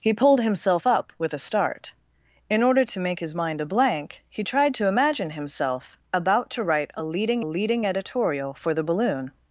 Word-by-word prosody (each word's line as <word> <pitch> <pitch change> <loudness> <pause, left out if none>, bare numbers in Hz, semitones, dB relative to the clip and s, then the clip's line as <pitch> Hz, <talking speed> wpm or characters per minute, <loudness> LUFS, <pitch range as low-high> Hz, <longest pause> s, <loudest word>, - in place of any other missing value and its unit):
He 220 - +3
pulled 275 +3 +5
himself 195 -3 +2
up 245 - +2
with 160 -1 -2
a 150 - -4
start. 135 - -2 0.6
In 215 +2 +3
order 260 +1 +5
to 210 -5 -5
make 180 -1 -2
his 165 -1 -6
mind 165 -3 -3
a - - -3
blank 215 - 0
he 215 - -6
tried 280 +6 +2
to 215 -5 0
imagine 250 - +2
himself 140 -3 -2 0.2
about 190 +6 +1
to 235 - -3
write 150 -5 0
a - - -6
leading 220 +9 -1
leading 210 +7 -1
editorial 190 - -2
for 160 +2 -2
the 160 - -1
Balloon. 160 - -1
190 Hz, 190 wpm, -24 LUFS, 155-235 Hz, 0.6 s, pulled